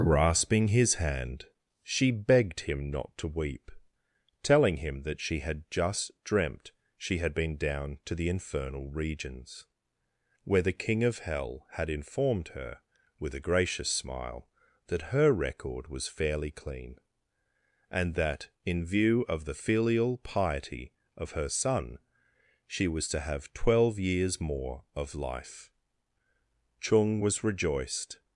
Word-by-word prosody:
Grasping 85 Hz, +8 st, +5 dB
his 115 Hz, 0 st, +6 dB
hand, 65 Hz, -7 st, -4 dB, 0.4 s
she 130 Hz, -, +3 dB
begged 115 Hz, -, +4 dB
him 70 Hz, 0 st, -4 dB
not 70 Hz, -, -6 dB
to -, -, -5 dB
weep, 75 Hz, -3 st, -5 dB, 0.7 s
telling 145 Hz, -, +6 dB
him 70 Hz, -4 st, -6 dB
that -, -, -5 dB
she 80 Hz, -3 st, -2 dB
had 75 Hz, -1 st, -5 dB
just -, -, 0 dB
dreamt -, -, 0 dB, 0.3 s
she 90 Hz, -, -2 dB
had 80 Hz, -3 st, -1 dB
been 80 Hz, -1 st, -1 dB
down 70 Hz, -1 st, -3 dB
to -, -, -4 dB
the 85 Hz, 0 st, -2 dB
Infernal 70 Hz, -7 st, -4 dB
Regions, 70 Hz, -4 st, -7 dB, 0.8 s
where 90 Hz, -, +4 dB
the 95 Hz, -, +1 dB
King 110 Hz, +4 st, 0 dB
of 120 Hz, -1 st, +2 dB
Hell 70 Hz, -4 st, -6 dB
had 80 Hz, -, -3 dB
informed 90 Hz, -, -1 dB
her -, -, -11 dB, 0.4 s
with 70 Hz, -, -6 dB
a 70 Hz, -, -10 dB
gracious 90 Hz, +1 st, +2 dB
smile 65 Hz, -1 st, -4 dB, 0.4 s
that -, -, -4 dB
her 150 Hz, +2 st, +7 dB
record 65 Hz, -, -4 dB
was 65 Hz, -3 st, -5 dB
fairly 75 Hz, -1 st, -2 dB
clean, 65 Hz, -5 st, -12 dB, 1.0 s
and 90 Hz, -3 st, -1 dB
that 75 Hz, -5 st, -1 dB, 0.2 s
in 85 Hz, -2 st, -1 dB
view 110 Hz, +7 st, +4 dB
of 80 Hz, -1 st, -3 dB
the -, -, -6 dB
filial 115 Hz, +2 st, +2 dB
piety 75 Hz, -, -3 dB, 0.2 s
of -, -, -8 dB
her -, -, -3 dB
son 60 Hz, +3 st, 0 dB, 0.7 s
she 95 Hz, -, -1 dB
was 80 Hz, -2 st, -1 dB
to -, -, -1 dB
have 75 Hz, -1 st, -6 dB
twelve 115 Hz, -3 st, +4 dB
years 90 Hz, 0 st, +1 dB
more 70 Hz, -5 st, -5 dB
of 70 Hz, -1 st, -6 dB
life. 65 Hz, -4 st, -8 dB, 1.1 s
Chung 110 Hz, -1 st, +4 dB
was 105 Hz, 0 st, +1 dB
rejoiced 90 Hz, -, -1 dB
80 Hz, 140 wpm, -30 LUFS, 70-105 Hz, 1.1 s, her